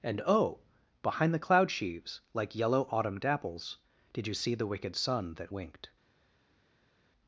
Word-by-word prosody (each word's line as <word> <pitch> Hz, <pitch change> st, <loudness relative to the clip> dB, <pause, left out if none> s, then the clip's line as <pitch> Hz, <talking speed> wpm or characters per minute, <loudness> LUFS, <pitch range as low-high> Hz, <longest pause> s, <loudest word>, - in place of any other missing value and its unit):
And -, -, -2 dB
oh, -, -, +4 dB, 0.4 s
behind 160 Hz, +1 st, +3 dB
the 160 Hz, -, +1 dB
cloud 185 Hz, +2 st, +6 dB
sheaves, 85 Hz, -1 st, -5 dB
like -, -, -3 dB
yellow 125 Hz, +4 st, +3 dB
autumn 110 Hz, -3 st, 0 dB
dapples, 100 Hz, -, -2 dB, 0.4 s
Did 115 Hz, -2 st, -4 dB
you 105 Hz, -, -3 dB
see 105 Hz, +5 st, 0 dB
the 115 Hz, -2 st, -2 dB
wicked 100 Hz, -2 st, -5 dB
sun 110 Hz, -11 st, 0 dB
that 90 Hz, -, -11 dB
winked? 95 Hz, -4 st, -11 dB
110 Hz, 150 wpm, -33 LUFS, 95-130 Hz, 0.4 s, cloud